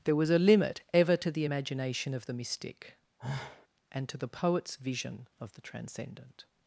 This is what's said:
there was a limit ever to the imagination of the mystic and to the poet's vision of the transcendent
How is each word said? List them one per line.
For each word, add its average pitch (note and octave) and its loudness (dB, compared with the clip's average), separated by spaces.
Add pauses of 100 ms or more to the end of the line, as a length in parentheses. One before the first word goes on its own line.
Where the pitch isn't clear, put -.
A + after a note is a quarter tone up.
there D3+ 2
was D#3 2
a E3+ 6
limit G3 6 (120)
ever F3 6
to E3+ -2
the D3+ -2
imagination C3+ -4
of B2+ -8
the B2 -6
mystic - -10 (960)
and C3+ -6
to - -12
the C3 -6
poet's - 0
vision B2 -6 (140)
of A2+ -12
the - -20
transcendent - -12 (220)